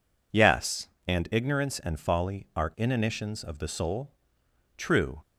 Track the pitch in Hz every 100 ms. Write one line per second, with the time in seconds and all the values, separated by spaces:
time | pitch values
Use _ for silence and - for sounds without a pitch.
0 | _ _ _ 104 107 64 - - - _
1 | - 90 82 110 127 143 139 - - 78
2 | - 85 90 98 - - 78 - 117 127
3 | 110 - 104 107 - 76 78 - 85 104
4 | 143 _ _ _ _ _ _ - - 143
5 | 71 73 _